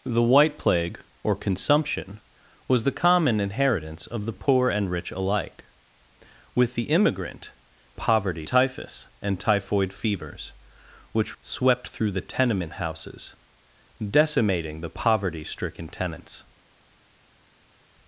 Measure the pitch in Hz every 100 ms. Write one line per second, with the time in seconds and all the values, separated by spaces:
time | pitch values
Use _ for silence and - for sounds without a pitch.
0 | 131 117 120 135 151 - 110 87 85 104
1 | - _ 110 98 - 92 - 147 147 -
2 | - 104 _ _ _ _ - 127 123 -
3 | 175 180 151 107 98 104 139 95 78 80
4 | - 117 101 95 - 131 127 104 98 87
5 | - - 95 101 78 - - _ _ _
6 | _ _ - - - - 120 - 110 160
7 | 196 95 78 - - - _ _ _ -
8 | - 113 98 80 78 127 131 - - -
9 | - _ 101 95 - 101 - 101 95 -
10 | 110 98 73 - - - - - - -
11 | - 113 104 - - - 127 123 - -
12 | 107 92 - - 127 101 82 - 82 80
13 | - - - - _ _ _ _ _ _
14 | 104 139 156 - 104 90 78 78 80 -
15 | 117 110 95 80 78 - 85 - 82 -
16 | 90 80 - - - _ _ _ _ _
17 | _ _ _ _ _ _ _ _ _ _